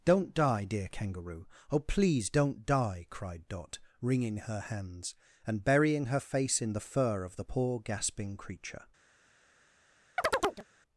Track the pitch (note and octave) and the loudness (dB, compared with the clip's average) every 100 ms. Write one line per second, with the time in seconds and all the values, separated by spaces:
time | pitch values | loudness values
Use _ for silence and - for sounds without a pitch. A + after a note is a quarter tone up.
0 | - F#3+ F3+ - D3 A2 G2 G#2+ F#2+ - | 6 4 4 2 4 2 0 -2 -2 -4
1 | G#2 F#2 F2 E2 D#2+ - - D3 - - | -4 -6 -8 -12 -14 -20 -2 -2 2 4
2 | F#3+ C#3 G2 D3 C#3+ A#2+ A2+ C#3 A2+ F2+ | 4 4 2 2 2 0 0 2 2 -4
3 | E2 - F#2+ E2+ - F#2+ D2+ - - _ | -10 -10 -10 -10 -10 -10 -10 -16 -18 _
4 | A#2+ C3 A#2 G#2 - G#2+ - G#2+ F#2+ F2+ | 0 2 0 -4 -4 -6 -4 -6 -6 -8
5 | - - - _ - A2 A2+ C#3+ D3+ D3 | -10 -12 -20 _ -4 0 4 6 6 2
6 | B2 C#3 - C#3 C3+ - A2+ G#2 - C#3 | 0 -2 0 -2 0 0 0 -2 -2 2
7 | B2+ G2+ F2+ - - - B2+ B2 G#2+ G2+ | 2 0 -4 -8 -4 0 0 -2 -4 -4
8 | - - G2+ G2 - F2+ - - - _ | -4 -4 -8 -8 -10 -10 -10 -14 -16 _
9 | _ _ _ _ _ _ _ _ _ _ | _ _ _ _ _ _ _ _ _ _
10 | _ - - - G4+ - - _ _ | _ -2 0 2 0 -4 -18 _ _